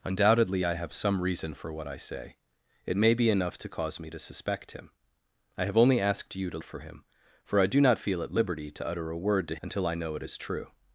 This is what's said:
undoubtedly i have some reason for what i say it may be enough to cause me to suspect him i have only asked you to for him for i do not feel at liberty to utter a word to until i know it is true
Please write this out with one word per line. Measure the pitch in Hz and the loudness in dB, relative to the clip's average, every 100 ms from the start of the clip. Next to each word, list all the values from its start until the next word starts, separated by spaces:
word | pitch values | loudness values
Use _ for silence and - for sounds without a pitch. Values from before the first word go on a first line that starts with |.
undoubtedly | 95 95 104 113 101 95 | -4 2 4 6 4 2
i | 87 | 0
have | 85 85 | -2 -4
some | - 104 98 | -2 0 0
reason | 90 87 82 | 0 -2 -6
for | 76 85 | -8 -10
what | 78 73 | -8 -8
i | 73 | -8
say | - 67 60 _ _ _ _ _ - | -8 -8 -10 _ _ _ _ _ -2
it | 95 | 4
may | 113 | 4
be | 117 117 | 4 4
enough | 101 87 - | 2 0 -4
to | 98 | -10
cause | - 80 - | -6 -6 -6
me | 80 | -10
to | 80 | -10
suspect | - - - 101 - | -10 -6 -4 -6 -8
him | - - _ _ _ _ _ _ - | -16 -18 _ _ _ _ _ _ -6
i | 95 | 2
have | 101 | 6
only | 127 123 | 6 6
asked | 101 98 - | 2 0 -4
you | 95 92 | -6 -4
to | 82 | -6
for | - 73 | -10 -12
him | 80 78 _ _ _ _ | -12 -16 _ _ _ _
for | _ 101 | _ 2
i | 95 | 4
do | 131 | 6
not | 139 113 | 6 4
feel | - 90 | 0 -2
at | 82 | 0
liberty | 101 101 76 76 | 0 0 -2 -6
to | - 73 | -6 -4
utter | 87 80 | -4 -4
a | 85 | -2
word | 98 101 78 | 0 0 0
to | 78 | -8
until | 90 101 | -4 -2
i | 87 | -2
know | 82 82 | -2 -4
it | 78 | -6
is | 76 - | -8 -10
true | - 85 - _ _ | -6 -6 -6 _ _